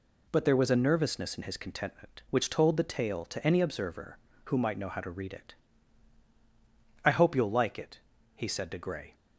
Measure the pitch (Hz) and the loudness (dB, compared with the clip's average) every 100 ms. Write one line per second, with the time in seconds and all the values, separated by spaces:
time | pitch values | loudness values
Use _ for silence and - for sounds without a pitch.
0 | _ _ _ - - 131 131 123 131 160 | _ _ _ 0 4 4 4 4 4 2
1 | 151 - 90 - - - 95 - 98 - | 0 -2 -8 -8 -10 -10 -10 -8 -10 -10
2 | - - - 131 - - 156 160 160 - | -20 -20 -2 -2 0 2 4 2 -2 -4
3 | 113 92 82 - 147 180 170 - 92 - | -4 -4 -8 -2 2 2 2 -2 -6 -8
4 | - - _ - - 135 113 101 95 95 | -16 -18 _ -20 -4 0 0 -2 -6 -6
5 | 92 87 95 - - - _ _ _ _ | -8 -8 -8 -10 -18 -20 _ _ _ _
6 | - - _ _ _ _ _ _ _ - | -20 -20 _ _ _ _ _ _ _ 2
7 | 151 143 170 135 104 113 113 - - - | 2 6 4 6 2 2 0 -4 -14 -18
8 | _ _ _ - 110 - 87 90 95 78 | _ _ _ -8 -6 -4 -6 -6 -6 -8
9 | - _ _ | -12 _ _